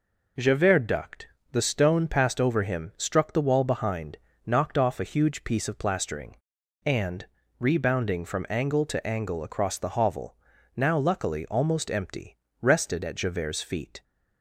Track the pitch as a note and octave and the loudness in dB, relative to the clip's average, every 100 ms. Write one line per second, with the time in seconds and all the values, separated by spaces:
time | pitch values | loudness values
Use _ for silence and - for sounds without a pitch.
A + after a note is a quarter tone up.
0 | _ _ _ - B2+ C3+ F3+ F3 A2 E2+ | _ _ _ 0 2 6 6 6 4 -2
1 | - - - _ _ A#2+ - - D3 E3 | -2 -16 -20 _ _ -2 0 4 4 4
2 | E3 C#3 B2+ - B2+ A2+ G2 F2 D#2+ _ | 2 2 2 2 2 2 0 -4 -6 _
3 | - D#3 D3+ D#3+ C#3 C3 C3 B2 G#2+ F2+ | 2 2 2 0 2 2 2 0 -2 -4
4 | D2+ - _ _ - B2 D3+ D3 B2+ - | -8 -14 _ _ 0 0 0 0 0 0
5 | A#2 D3 D#3 - - A2+ - G#2 G#2 F#2 | -4 2 2 0 -2 -2 -2 -4 -2 -2
6 | - D2 A#1+ - _ _ _ _ D3+ B2+ | -4 -8 -10 -18 _ _ _ _ -2 0
7 | F#2 F2+ - _ _ _ B2 D#3+ C3 C3 | -2 -6 -12 _ _ _ 0 2 2 0
8 | A2 F2 E2 F#2+ - A2 C#3 D3 D3+ - | 0 -2 -2 -6 -2 -2 0 0 0 -4
9 | - A2 G2+ E2 D#2 - G2 - F2+ A#2+ | -4 -4 -4 -6 -6 -2 -2 -2 -6 0
10 | A2 D2+ A#1 _ _ _ _ - C#3 E3 | 0 0 -12 _ _ _ _ -2 0 2
11 | C#3+ G3 F2+ D#2 - A2+ D#3 D#3+ - G#2 | 0 0 -2 -4 -2 0 0 0 -2 -4
12 | F#2 - - _ _ _ A#2+ E3 - E2+ | -4 -10 -14 _ _ _ 2 2 2 -4
13 | E2+ - F#2 F2 D#2 D#2 - F2 - - | -6 -4 -4 -2 -4 -6 -6 -8 -8 -18
14 | _ _ _ _ | _ _ _ _